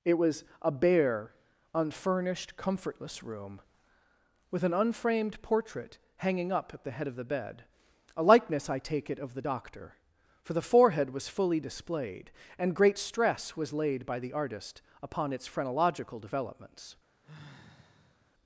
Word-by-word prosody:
It 170 0 +5
was 165 -2 +2 0.2
a 160 - +2
bare, 135 -8 +3 0.4
unfurnished, 180 +3 -1
comfortless 190 -5 -5
room, 100 -3 -11 0.9
with 180 0 -2
an 180 - +3
unframed 220 +1 0
portrait 220 0 -2 0.2
hanging 185 -1 -1
up 175 -6 -2
at - - -16
the 140 - -6
head 150 +2 -6
of 135 -3 -7
the 125 - -7
bed; 135 +1 -6 0.5
a 160 - -1
likeness, 170 - +7
I 135 - -1
take 145 +2 -5
it, 145 - -4
of 135 -3 -9
the 135 - -8
Doctor, 135 -5 -7 0.4
for - - -7
the 170 -1 0
forehead 210 - +7
was 140 +1 -5
fully 175 -5 +1
displayed, 145 - -7 0.3
and 180 -1 -1
great 200 0 +7
stress 220 -1 0
was 155 -2 -4
laid 145 -4 -2
by 125 -2 -4
the 125 +1 -8
artist 135 -10 -6 0.2
upon 145 -3 -4
its 130 - -6
phrenological 135 -3 -1
developments. 115 +1 -8
155 Hz, 145 wpm, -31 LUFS, 135-185 Hz, 0.9 s, likeness